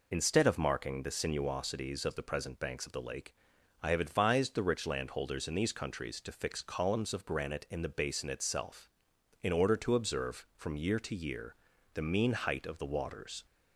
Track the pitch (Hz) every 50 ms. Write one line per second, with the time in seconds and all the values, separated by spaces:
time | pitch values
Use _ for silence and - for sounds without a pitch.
0 | _ _ 95 85 - - - 156 151 127 90 - 78 71 69 64 - 71 67 67
1 | 67 71 - - - 82 76 71 69 69 67 67 - - - 69 - 67 71 71
2 | - - - - - - 76 71 69 67 65 - 73 67 64 62 - 69 - 67
3 | 62 60 64 69 - - _ _ _ _ _ _ _ _ _ _ - 78 85 85
4 | 85 73 - 104 104 110 120 135 135 - _ 120 98 90 78 - - 82 71 67
5 | 67 64 - - 69 69 69 67 - - 80 95 113 110 - - 71 67 - -
6 | 62 57 - - _ - - - - 78 - - - - - - 90 95 107 110
7 | 110 - - 92 - - 82 76 71 69 76 73 - _ - 85 82 78 - -
8 | 76 73 71 - - 73 67 - - - - 69 55 - - - - _ _ _
9 | _ _ _ _ _ _ _ _ - 95 85 85 92 101 110 104 - - 120 120
10 | 110 - - 65 64 62 - - - _ _ _ - 87 87 73 80 90 107 113
11 | - - 117 90 78 71 62 57 57 58 - _ _ _ _ _ _ _ _ -
12 | 78 78 87 101 113 127 117 - - - 71 67 - 82 82 - 78 69 71 71
13 | 65 - - - - - - - - _ _ _ _ _ _